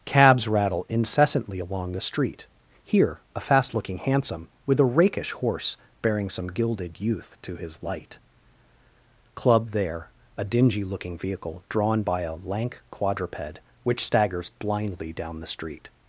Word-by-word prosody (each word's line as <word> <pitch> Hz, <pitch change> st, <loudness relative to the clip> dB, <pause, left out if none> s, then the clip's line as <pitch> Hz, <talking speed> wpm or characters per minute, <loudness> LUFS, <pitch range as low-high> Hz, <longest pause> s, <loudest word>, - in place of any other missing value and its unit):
Cabs 130 Hz, -4 st, +8 dB
rattle 100 Hz, -4 st, +1 dB
incessantly 115 Hz, -2 st, +4 dB
along 90 Hz, 0 st, -6 dB
the 95 Hz, -, -5 dB
street; -, -, 0 dB, 0.4 s
here, -, -, +2 dB, 0.2 s
a -, -, -3 dB
fast 135 Hz, -3 st, +3 dB
looking 95 Hz, -4 st, -4 dB
hansom, 135 Hz, -10 st, +1 dB, 0.2 s
with 140 Hz, +1 st, +3 dB
a -, -, +8 dB
rakish 170 Hz, +11 st, +3 dB
horse, -, -, -1 dB, 0.3 s
bearing 105 Hz, -3 st, 0 dB
some 90 Hz, -1 st, 0 dB
gilded 95 Hz, -4 st, -4 dB
youth 110 Hz, -2 st, -4 dB
to 90 Hz, -, -8 dB
his 85 Hz, -2 st, -9 dB
light -, -, -8 dB, 1.2 s
Club 115 Hz, -2 st, +3 dB
there, 85 Hz, -6 st, -4 dB, 0.2 s
a -, -, -4 dB
dingy 120 Hz, -1 st, +3 dB
looking 95 Hz, -2 st, -7 dB
vehicle, 90 Hz, -1 st, -7 dB
drawn 110 Hz, 0 st, +1 dB
by 90 Hz, -3 st, -1 dB
a 80 Hz, -2 st, -5 dB
lank 100 Hz, +7 st, -6 dB
quadruped, 90 Hz, -6 st, -5 dB, 0.2 s
which 120 Hz, 0 st, +4 dB
staggers 90 Hz, -4 st, +1 dB
blindly 105 Hz, -7 st, -5 dB
down 80 Hz, 0 st, -8 dB
the 80 Hz, -, -11 dB
street. -, -, -3 dB
100 Hz, 145 wpm, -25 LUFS, 90-115 Hz, 1.2 s, Cabs